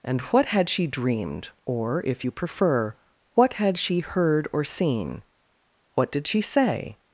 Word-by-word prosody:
"And 130 0 -2
what 260 +3 +6
had 185 -4 +2
she 175 -1 +1
dreamed, 125 - -3
or, 125 +7 -2
if 130 -1 -3
you 125 - -2
prefer, 145 - 0 0.4
what 245 +1 +6
had 195 -3 +1
she 180 -1 +1
heard 160 -3 +1
or 150 0 0
seen? 130 - -2 0.7
What - - +1
did 145 0 -3
she 215 - +2
say?" 265 +5 0
155 Hz, 160 wpm, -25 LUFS, 125-185 Hz, 0.7 s, what